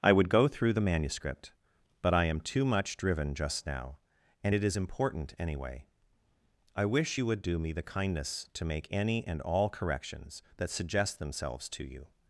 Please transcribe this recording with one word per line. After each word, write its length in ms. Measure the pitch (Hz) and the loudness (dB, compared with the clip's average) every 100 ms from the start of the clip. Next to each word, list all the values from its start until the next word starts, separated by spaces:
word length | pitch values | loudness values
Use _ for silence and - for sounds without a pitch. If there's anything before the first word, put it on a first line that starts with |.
I 80 | 101 | 8
would 160 | 98 90 | 8 8
go 180 | 110 143 | 6 6
through 260 | - 117 | 4 2
the 80 | 107 | 4
manuscript 680 | 101 82 73 - 71 67 - _ _ _ _ _ | 4 2 0 -4 -6 -8 -14 _ _ _ _ _
but 120 | 87 | 2
I 120 | 87 | 4
am 160 | 82 80 | 4 0
too 240 | - 135 | -2 0
much 320 | 135 101 101 - | 2 2 0 -2
driven 380 | 95 80 73 | 0 0 0
just 300 | 69 73 - | -2 -2 -2
now, 320 | - 67 64 73 _ _ _ _ | -4 -6 -6 -14 _ _ _ _
and 120 | 101 | 0
it 100 | 101 | 2
is 140 | 104 95 | 2 0
important 580 | 92 - 135 80 73 - | -4 0 -2 0 -8 -4
anyway. 480 | 85 71 64 65 - _ _ _ _ _ _ _ _ - | -4 -4 -8 -12 -16 _ _ _ _ _ _ _ _ -2
I 100 | 104 | 2
wish 320 | 131 160 - | 2 0 -2
you 100 | 117 | 0
would 160 | 107 | 0
do 160 | 87 85 | 0 0
me 140 | 80 | 0
the 100 | 80 | -4
kindness 680 | - 95 98 82 69 - - | -4 -2 0 0 -4 -8 -10
to 120 | - 82 | -6 -4
make 220 | 78 - | -4 -2
any 340 | 101 107 113 - | -2 0 -2 -2
and 140 | 80 | -6
all 280 | - 87 104 | -2 0 0
corrections 720 | - 87 67 - - 71 - _ - | -2 -4 -4 -6 -12 -14 -18 _ -6
that 120 | 90 | -6
suggest 500 | - 85 101 101 - | -4 -2 0 0 -4
themselves 500 | 73 - 71 62 - | -8 -4 -6 -6 -10
to 160 | - 67 | -10 -10
you. 220 | 65 67 _ | -12 -16 _